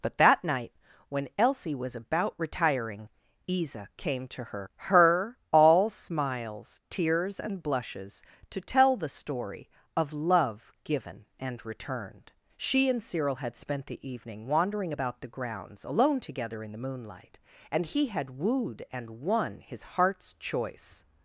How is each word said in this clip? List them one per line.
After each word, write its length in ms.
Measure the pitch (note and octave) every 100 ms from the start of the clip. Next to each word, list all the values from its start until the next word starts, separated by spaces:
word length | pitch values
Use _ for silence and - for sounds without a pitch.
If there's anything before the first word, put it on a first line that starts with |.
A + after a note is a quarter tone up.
But 160 | - -
that 260 | D#3+ C4+
night, 300 | E3+ C3 A#2+ _ _ - _
when 200 | C#3 C#3 -
Elsie 380 | B3 C#4 E3
was 200 | C#3 B2+
about 380 | A#2 A#2 D#3+ G3+ -
retiring, 720 | D#3+ - E3 C3 A2+ G2+ G#2+ _ _ _ -
Isa 420 | F3+ D3+ A2 G2+ -
came 300 | F3+ C3 B2+
to 160 | -
her 240 | A#2+ G2+ G2
her, 640 | _ - F#3+ E3 F3 G#3+ B3 _
all 360 | D#3+ D#3 E3+ G#3+
smiles, 920 | - - D#3+ C#3 B2 A2+ G#2+ A2+ - _
tears 500 | - D#3+ E3 F#3+ G3
and 220 | A3 G3
blushes, 640 | D3+ C3 - - G2 - - - -
to 120 | G3
tell 360 | - C4+ C4+ B3
the 120 | E3
story 600 | - - B2+ G#2 F#2 - _ _
of 180 | - D3
love 600 | D3 E3 F3+ C3 G#2+ - _
given 420 | - D3 F#2 G#2+ G#2 _
and 240 | C3 A#2+
returned. 680 | A2 A2 - B2+ G2 F#2 - _ _ _
She 320 | - C4 C4+
and 120 | B3
Cyril 360 | - E3 C#3+ B2+
had 180 | B2+
spent 320 | - - C#3+ -
the 180 | C3+ C3+
evening 420 | B2 A#2 G#2 A#2
wandering 440 | D3+ F#3 G#3 F3+
about 300 | C3+ B2+ -
the 80 | B2
grounds 560 | C3 A#2+ G#2 - G#2
alone 360 | - D3+ C#4+ C4+
together 440 | - C3 A#2 A2
in 80 | G#2+
the 60 | A2
moonlight, 600 | C3 C3 A2 F2+ - - _ - -
and 140 | D#3+
he 220 | E3 C#4+ C#4
had 240 | G3 C3
wooed 560 | C3 F#3 C4+ G3 G#2 -
and 300 | B2+ A2+ A2+
won 380 | D3+ A3+ C3+ G2
his 240 | - A#2
heart's 500 | - - F#3 G3 -
choice. 720 | - - C3+ G#2+ - - - - _